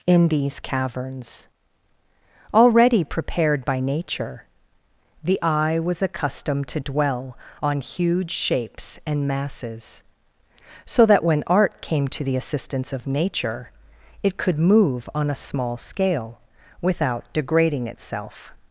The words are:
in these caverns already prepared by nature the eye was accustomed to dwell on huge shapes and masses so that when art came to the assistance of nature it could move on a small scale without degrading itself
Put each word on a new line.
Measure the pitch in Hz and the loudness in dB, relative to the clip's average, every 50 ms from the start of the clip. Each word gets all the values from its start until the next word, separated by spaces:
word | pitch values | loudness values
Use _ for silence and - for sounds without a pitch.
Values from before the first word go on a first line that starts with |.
| _ | _
in | - 180 170 170 | 6 6 6 6
these | 160 156 143 135 143 - - | 4 2 0 0 -2 -4 -4
caverns | - - 139 131 131 127 - 127 127 131 131 131 120 - - - - _ _ _ _ _ _ _ _ _ _ _ _ _ _ _ _ _ _ _ _ - - | -6 -4 -4 -2 -2 -4 -4 -6 -8 -8 -8 -10 -10 -10 -10 -10 -12 _ _ _ _ _ _ _ _ _ _ _ _ _ _ _ _ _ _ _ _ 0 4
already | 214 240 247 220 233 233 247 247 202 156 | 6 6 8 8 6 6 6 4 2 2
prepared | - - 185 - - - - 160 151 147 139 127 | 0 -4 -4 -4 -2 0 0 2 2 2 0 0
by | - 135 131 | -2 -2 -2
nature | 131 135 139 160 165 - - - 120 123 127 117 - _ _ _ _ _ _ _ _ _ _ _ _ _ _ - - | -2 -2 -2 -4 -4 -6 -6 -6 -6 -8 -8 -14 -18 _ _ _ _ _ _ _ _ _ _ _ _ _ _ -8 -2
the | 160 190 - | -2 -2 0
eye | - 165 156 151 156 156 165 165 | 0 0 0 0 0 0 0 0
was | 160 175 175 - | 0 -2 0 -2
accustomed | 196 185 - - - 143 - - - - 139 143 139 - | -2 -4 -2 -4 -4 -4 -4 -4 -4 -2 -2 -2 -4 -4
to | - | -6
dwell | 156 139 - 135 147 147 143 127 123 135 131 120 - - - - - | -6 -6 -2 -2 0 0 0 0 -4 -6 -10 -14 -16 -20 -20 -10 -4
on | - 147 143 143 | -2 -2 -2 -2
huge | 135 - - - 175 170 170 180 185 165 | -4 -6 -4 -2 0 2 2 0 -2 -4
shapes | - - - - - 254 - 208 _ - - - - - - | -4 -4 -2 0 0 0 -2 -4 _ -6 -6 -6 -6 -8 -6
and | 156 151 143 143 | -4 -2 0 0
masses | 139 135 139 139 139 - - - 117 113 110 - - - - _ _ _ _ _ _ _ _ _ _ _ - - - - - _ | -2 -2 -2 -4 -4 -6 -6 -6 -8 -8 -8 -8 -10 -10 -10 _ _ _ _ _ _ _ _ _ _ _ -20 -20 -20 -20 -20 _
so | - - - 226 | -2 4 6 8
that | 208 208 - - | 8 6 4 6
when | 170 156 151 - | 2 2 2 2
art | - 180 202 214 - - _ | 2 4 4 4 2 0 _
came | - - 160 147 139 135 | -6 -2 0 0 0 -2
to | - - | -2 -4
the | 143 135 127 | -2 -2 -2
assistance | 131 - - - 139 - - - 131 127 - | 0 0 0 -2 -2 -2 -2 -4 -4 -4 -4
of | - 127 - | -6 -6 -4
nature | 139 135 143 170 196 - - - 113 113 123 123 - _ - - - - _ - - - - | -4 -2 0 -2 -2 -2 -4 -4 -4 -6 -6 -12 -16 _ -20 -20 -20 -20 _ -20 -20 -14 -2
it | - 202 - | -2 -2 -2
could | - - 190 160 147 | 0 -2 0 2 2
move | 160 180 202 226 202 147 127 123 - - - | 4 6 6 6 6 4 2 -2 -6 -6 -4
on | 156 147 147 | -2 -2 -2
a | 139 | -2
small | - - - - 139 123 120 120 | -4 -4 -4 -4 -4 -2 -4 -4
scale | - - - - - 190 190 175 127 110 113 113 _ _ _ _ _ - - _ - | -4 -6 -6 -2 0 0 0 0 -2 -4 -8 -14 _ _ _ _ _ -20 -20 _ -4
without | - 185 175 - 151 131 120 117 - _ | -2 -2 0 0 0 -2 -2 -4 -8 _
degrading | _ 156 135 135 160 165 165 165 147 131 123 | _ -4 -2 2 2 2 4 2 0 -2 -4
itself | 110 - - - - - 107 104 107 - - - - - - - _ | -6 -6 -4 -4 -4 -4 -6 -8 -10 -16 -18 -20 -20 -20 -20 -20 _